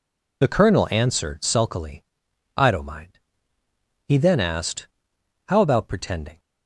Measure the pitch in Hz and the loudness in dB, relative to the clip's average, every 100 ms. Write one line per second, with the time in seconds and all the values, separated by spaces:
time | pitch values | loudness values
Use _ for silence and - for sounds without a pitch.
0 | _ _ _ _ 147 - 214 160 87 107 | _ _ _ _ -2 4 4 4 2 0
1 | 123 - 76 73 - 120 95 92 78 69 | 0 -2 -8 -8 -2 -2 -2 -6 -10 -14
2 | _ _ _ _ _ - 135 92 71 73 | _ _ _ _ _ 0 0 0 -8 -16
3 | 82 _ _ _ _ _ _ _ _ _ | -18 _ _ _ _ _ _ _ _ _
4 | - 143 170 160 85 82 82 - - _ | -2 2 4 2 -2 -4 -6 -10 -16 _
5 | _ _ _ _ - 202 175 120 - 98 | _ _ _ _ -2 0 2 0 -2 -10
6 | - 87 76 - _ _ | -8 -8 -10 -18 _ _